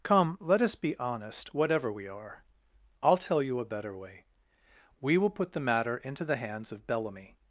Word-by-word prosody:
Come, 185 -4 +5
let 195 +6 +4
us 230 - +4
be 155 -3 -3
honest, 120 -3 -4
whatever 155 -3 +2
we 100 -1 -10
are. 105 +2 -13 0.6
I'll - - +8
tell 175 -4 +1
you 130 -2 -2
a 120 - -4
better 105 -2 -7
way. 95 -1 -15 0.7
We 150 +6 +4
will 205 +3 +4
put 190 -3 -4
the 165 - -4
matter 120 -3 +1
into 135 +6 -7
the 150 -3 +1
hands 110 -1 -7
of 110 0 -13
Bellamy. 105 -4 -5
125 Hz, 190 wpm, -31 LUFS, 105-160 Hz, 0.7 s, I'll